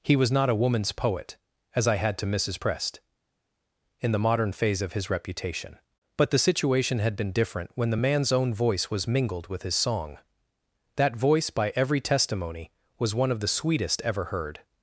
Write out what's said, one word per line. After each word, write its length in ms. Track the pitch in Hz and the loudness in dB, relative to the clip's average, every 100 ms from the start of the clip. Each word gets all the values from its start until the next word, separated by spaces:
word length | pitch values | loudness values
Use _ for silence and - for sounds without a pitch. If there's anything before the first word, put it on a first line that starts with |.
He 120 | - | 6
was 160 | 143 123 | 6 6
not 180 | 135 135 | 4 4
a 60 | |
woman's 360 | 107 127 117 101 | 4 2 2 -2
poet, 460 | - 120 92 - - _ _ _ | -2 -2 -2 -6 -20 _ _ _
as 120 | - 113 | 0 2
I 80 | |
had 220 | 101 107 104 | 2 0 -2
to 60 | |
Missus 320 | 101 101 - | -2 -2 -2
Prest, 460 | 90 110 82 - - _ _ _ _ _ _ _ _ _ _ | -2 -4 -2 -6 -10 _ _ _ _ _ _ _ _ _ _
in 120 | 120 | 0
the 60 | 104 | 2
modern 340 | 110 113 107 | 2 2 0
phase 300 | - 110 95 | 0 0 0
of 120 | 95 | -2
his 140 | 107 92 | -4 -2
reputation; 680 | 92 - 90 90 - - - _ _ _ - | -4 -4 -6 -6 -6 -10 -16 _ _ _ -2
but 140 | 151 | 2
the 100 | 139 | 4
situation 600 | - 170 147 131 127 120 | 2 2 2 2 2 0
had 140 | 110 | 0
been 180 | 101 101 | 0 -2
different 380 | 95 113 90 87 | 0 0 -2 -8
when 160 | - 117 | -2 0
the 100 | 113 | 2
man's 320 | 131 147 135 | 2 2 2
own 220 | 131 127 | 2 0
voice 360 | 104 120 95 - | 0 0 0 -2
was 180 | 104 117 | -4 0
mingled 400 | 127 123 87 - | 0 0 -4 -6
with 160 | 92 | -6
his 120 | 92 - | -4 -2
song. 440 | 127 107 76 71 _ _ _ _ _ _ _ - | -2 -2 -6 -12 _ _ _ _ _ _ _ 0
That 220 | 139 113 | 0 2
voice, 320 | 131 156 - | 2 2 0
by 240 | - 107 127 | -2 -2 0
every 240 | 135 147 | 0 -2
testimony, 720 | - 139 - 101 85 82 78 _ _ _ | 0 0 0 -2 -4 -8 -14 _ _ _
was 160 | 113 | -2
one 160 | 110 131 | 0 0
of 120 | 113 | 0
the 60 | 101 | -2
sweetest 540 | - 160 156 90 - | -2 -2 -2 -2 -2
ever 220 | 120 101 87 | -2 -4 -4
heard. 360 | 95 76 78 _ _ | -6 -6 -10 _ _